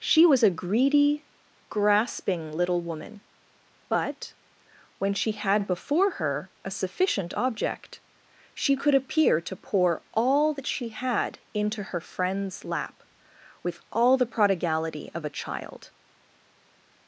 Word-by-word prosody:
She 325 +2 +7
was 275 -7 +6
a 220 - +7
greedy, 275 - +2 0.4
grasping 205 -6 +1
little 175 +2 0
woman, 170 +5 -8 0.7
but, - - -2 0.6
when 200 0 0
she 220 +2 0
had 205 -1 0
before 310 - +1
her 150 +3 -2 0.2
a 195 - -5
sufficient 190 - -1
object, 250 -3 -3 0.5
she 275 - +2
could 280 +1 +2
appear 270 - +3
to 190 - -7
pour 180 -3 +1
all 280 +7 +3
that 275 -2 -8
she 240 -5 -2
had 245 +2 -2 0.2
into 210 0 -1
her 175 - -2
friend's 190 +3 -3
lap - - -5 0.6
with 175 -1 -5
all 245 +4 +5
the 250 -2 0
prodigality 165 -7 0
of 170 -2 -6
a 150 - -6
child. - - -7
205 Hz, 125 wpm, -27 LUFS, 180-260 Hz, 0.7 s, She